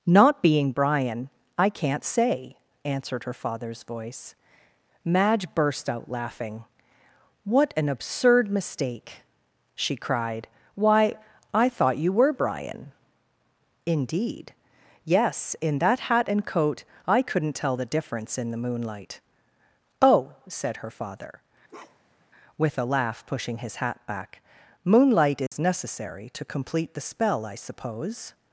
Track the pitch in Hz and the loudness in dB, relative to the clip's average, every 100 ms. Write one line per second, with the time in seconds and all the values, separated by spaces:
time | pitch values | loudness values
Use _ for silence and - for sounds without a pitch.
0 | - 180 262 294 170 151 139 127 139 147 | 6 8 8 6 4 4 2 2 2 2
1 | 127 117 131 _ _ - 202 - 139 139 | 0 -4 -10 _ _ 0 0 0 -2 -2
2 | - - 240 131 127 - _ _ 143 135 | -2 0 0 0 -6 -20 _ _ -6 -6
3 | - 127 - 120 120 113 117 117 - 117 | -4 -8 -8 -6 -6 -6 -8 -10 -10 -10
4 | 113 - - _ _ _ _ _ _ _ | -10 -12 -18 _ _ _ _ _ _ _
5 | 165 180 202 220 170 - 147 - - 120 | 0 2 2 0 0 0 0 0 -6 -6
6 | - 120 123 - 110 110 113 _ _ _ | -6 -6 -6 -8 -10 -10 -16 _ _ _
7 | _ _ _ _ 196 247 294 - 147 131 | _ _ _ _ 0 2 2 0 0 -2
8 | - - 247 247 208 202 - - 131 120 | -6 2 6 6 4 -2 -4 -4 -4 -6
9 | - - _ _ _ _ _ - - 139 | -12 -20 _ _ _ _ _ -8 -6 -4
10 | - 127 117 113 - _ _ - 214 214 | -2 -2 -2 -6 -10 _ _ 0 4 6
11 | 214 - - _ _ 214 247 - 131 127 | 4 0 -18 _ _ 0 0 4 2 2
12 | 165 196 277 277 123 78 69 - 139 _ | 0 4 2 2 -2 -2 -8 -10 -14 _
13 | _ _ _ _ _ _ _ _ - 156 | _ _ _ _ _ _ _ _ -2 0
14 | 127 170 226 - - _ _ _ _ _ | 0 -2 -2 -6 -14 _ _ _ _ _
15 | 156 185 226 - - - 160 143 175 247 | 2 4 4 -2 -8 -4 -2 2 2 2
16 | - 233 247 208 - 170 151 131 - - | 2 0 2 0 0 0 0 -2 -12 -10
17 | - 220 262 180 151 139 143 127 120 151 | 0 2 2 -2 -2 -2 -2 -2 -2 -4
18 | - 117 110 - 117 117 123 120 117 104 | -4 -8 -6 -6 -4 -4 -4 -4 -6 -8
19 | - - _ _ _ _ _ _ _ _ | -14 -20 _ _ _ _ _ _ _ _
20 | 269 185 135 143 - - 131 113 113 - | 6 6 2 -16 -14 -8 -6 -6 -12 -10
21 | 104 98 - - _ _ _ - - _ | -10 -10 -16 -18 _ _ _ -20 -20 _
22 | _ _ _ _ _ - 156 - 123 135 | _ _ _ _ _ 0 0 0 -2 0
23 | 117 110 - 131 - 117 117 - 123 - | -2 -4 -8 -6 -6 -6 -8 -6 -6 -6
24 | - 101 95 - _ - _ _ 175 220 | -8 -8 -10 -18 _ -20 _ _ 4 6
25 | 277 202 147 143 131 - 175 180 - - | 8 6 4 2 -4 0 0 0 -8 -10
26 | 104 90 113 - - 147 127 165 165 - | -10 -10 -14 -12 -6 -6 -2 -2 -2 -8
27 | - - 220 135 107 101 - - 123 110 | -10 -2 0 0 -4 -10 -14 -10 -8 -6
28 | 170 233 - _ _ | -8 -8 -14 _ _